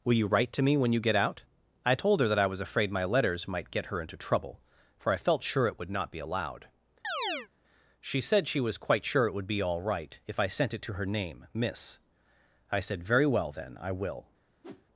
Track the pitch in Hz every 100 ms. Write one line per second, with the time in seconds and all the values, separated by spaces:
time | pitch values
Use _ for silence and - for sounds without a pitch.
0 | 123 117 101 101 123 - 135 147 123 117
1 | 110 104 110 - - _ _ _ 123 127
2 | 202 202 113 101 98 95 92 117 104 98
3 | 92 123 110 87 - 90 - 107 - 92
4 | 82 82 - 110 69 64 _ _ _ _
5 | 113 92 - 156 - 139 113 - 87 98
6 | 80 80 73 92 78 62 - _ _ _
7 | - 622 427 302 226 _ _ _ _ _
8 | - 139 - 208 151 147 117 98 - 120
9 | - 143 113 92 95 104 90 85 101 92
10 | 76 - - 104 98 - 131 113 - 95
11 | 98 107 90 71 - 113 117 - - -
12 | _ _ _ _ _ _ _ 101 - 95
13 | 87 123 147 113 78 73 65 55 92 92
14 | 95 64 - _ _ _ - - _